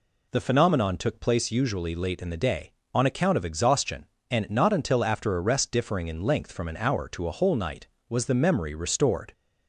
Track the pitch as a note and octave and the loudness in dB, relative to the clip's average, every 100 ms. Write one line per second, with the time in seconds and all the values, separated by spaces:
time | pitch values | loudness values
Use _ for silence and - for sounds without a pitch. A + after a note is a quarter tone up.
0 | _ _ _ B2 - C3 F3 D3 G2 F2+ | _ _ _ -4 2 4 6 4 2 0
1 | A#2 - - A#2+ - A#2 C3+ F#2+ E2+ E2 | -4 -2 0 2 2 0 0 -2 -4 -2
2 | F#2 F2+ F2 E2+ B2+ E2+ - _ _ B2 | -2 -4 -6 -2 -2 -2 -8 _ _ 0
3 | C3 - F#3 D3+ F2 D#2 A#2 C#3 - C#2 | 0 2 0 0 -2 2 2 2 0 -8
4 | - _ _ A#2+ G#2 G#2+ F#3 G3 - B2+ | -14 _ _ -2 0 0 2 2 2 0
5 | G#2+ G#2+ G#2+ F2+ F#2 C3+ - A#2+ - G2 | 2 0 0 0 0 0 0 -2 -2 -4
6 | E2 D#2+ G2+ C#3+ D#2+ - E2 D#2+ A2+ A#2 | -4 -4 -2 -2 -4 -8 -6 -2 -2 -2
7 | C#2 - E2+ - F#3+ C#3+ E2+ - - _ | -4 -4 -4 0 2 2 -2 -8 -16 _
8 | _ A#2+ A#2+ B2 E3 C#3 D#2 D#2 E2+ - | _ -4 0 2 4 2 -2 -4 -4 2
9 | C#3 F2 - _ _ _ | 2 2 -6 _ _ _